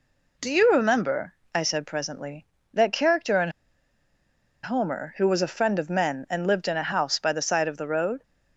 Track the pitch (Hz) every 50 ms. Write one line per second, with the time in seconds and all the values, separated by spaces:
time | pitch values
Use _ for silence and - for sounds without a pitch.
0 | _ _ _ _ _ _ _ _ - 247 285 339 427 480 392 262 220 214 240 247
1 | 185 135 135 - - 180 _ _ _ _ - 170 160 - - 151 147 - - 151
2 | 143 147 143 127 143 143 147 151 _ _ _ _ _ _ - 208 226 214 - -
3 | 277 320 339 330 _ - 208 185 175 170 - _ _ _ _ _ _ _ _ _
4 | _ _ _ _ _ _ _ _ _ _ _ _ - - 233 262 220 165 135 -
5 | - 160 - - 196 190 190 175 180 160 - - - 220 208 180 151 156 180 185
6 | 175 151 139 135 - _ 180 175 175 185 202 185 - 185 165 160 156 165 190 185
7 | 147 139 - - - 156 151 156 147 - 175 165 160 151 147 143 156 147 156 156
8 | 165 190 233 277 _ _ _ _ _ _ _